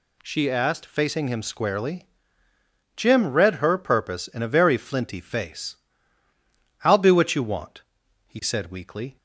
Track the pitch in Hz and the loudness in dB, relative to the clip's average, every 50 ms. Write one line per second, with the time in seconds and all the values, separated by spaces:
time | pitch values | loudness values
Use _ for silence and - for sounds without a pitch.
0 | _ _ _ _ _ - - 156 147 135 127 120 127 143 165 - - - _ - | _ _ _ _ _ -8 -4 -2 -2 0 0 0 0 0 -2 -4 -10 -8 _ -2
1 | 151 143 - 160 147 127 123 110 107 - - - 113 104 98 104 110 139 180 180 | -2 -2 -2 -4 -4 -2 -4 -4 -6 -8 -6 -4 -4 -2 -2 -4 -4 -6 -8 -10
2 | _ _ _ _ _ _ _ _ _ _ _ _ _ _ _ _ _ _ _ - | _ _ _ _ _ _ _ _ _ _ _ _ _ _ _ _ _ _ _ -2
3 | - 233 262 254 214 147 123 151 185 214 175 123 139 156 180 190 190 - 127 110 | 2 4 4 4 4 2 4 4 4 4 4 2 0 0 0 0 0 2 0 2
4 | 95 - 90 90 - - - 117 117 113 123 160 180 170 131 110 - - - 131 | 2 -2 -8 -8 -8 -10 -8 -6 -6 0 2 4 4 4 2 0 -2 -4 -4 -4
5 | 117 - - 90 - _ - 117 95 76 - - - - - _ _ _ _ _ | -4 -4 -8 -12 -10 _ -6 -6 -6 -6 -12 -14 -14 -14 -14 _ _ _ _ _
6 | _ _ _ _ _ _ _ _ _ _ _ _ _ _ _ _ - 156 190 202 | _ _ _ _ _ _ _ _ _ _ _ _ _ _ _ _ 2 4 4 6
7 | 185 190 180 175 165 - - 147 123 107 101 85 80 - _ - _ _ _ _ | 6 6 6 6 2 2 -2 -4 -2 -4 -4 -6 -8 -12 _ -20 _ _ _ _
8 | _ _ _ _ _ _ _ 110 - - - 107 95 85 92 92 87 - - 104 | _ _ _ _ _ _ _ -8 -6 -4 -4 -4 -6 -6 -10 -12 -12 -12 -10 -10
9 | 117 139 - _ | -10 -10 -12 _